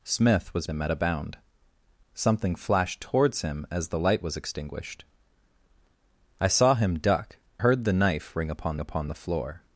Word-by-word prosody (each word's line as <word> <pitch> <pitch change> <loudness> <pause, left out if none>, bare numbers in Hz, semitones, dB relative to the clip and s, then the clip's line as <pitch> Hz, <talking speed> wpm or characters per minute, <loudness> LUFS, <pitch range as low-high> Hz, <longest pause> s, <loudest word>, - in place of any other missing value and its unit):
Smith 115 -6 +3
was 85 -2 -3
him 75 -1 -5
at 75 +2 -1
a - - +1
bound. 85 -3 -3 0.8
Something 110 -5 +1
flashed 95 -1 0
towards 140 +3 +2
him 75 -2 -6
as 85 -2 -3
the 85 - -3
light 95 +4 +2
was 80 -3 -4
extinguished. 75 -1 -9 1.3
I 95 - +3
saw 125 +8 +6
him 95 -9 0
duck, - - 0 0.2
heard 120 +4 +3
the 105 - +2
knife 95 -6 +1
ring 80 -1 -2
upon 75 0 -5
upon 75 0 -5
the 75 - -6
floor. - - -6
85 Hz, 165 wpm, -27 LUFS, 80-110 Hz, 1.3 s, saw